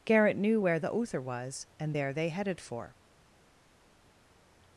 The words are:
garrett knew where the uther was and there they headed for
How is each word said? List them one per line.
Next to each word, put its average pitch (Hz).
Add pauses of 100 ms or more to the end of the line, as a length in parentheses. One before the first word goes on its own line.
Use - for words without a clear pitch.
garrett 214
knew 220
where 175
the 165
uther 214
was 127 (100)
and 156
there 139
they 160
headed 185
for - (1800)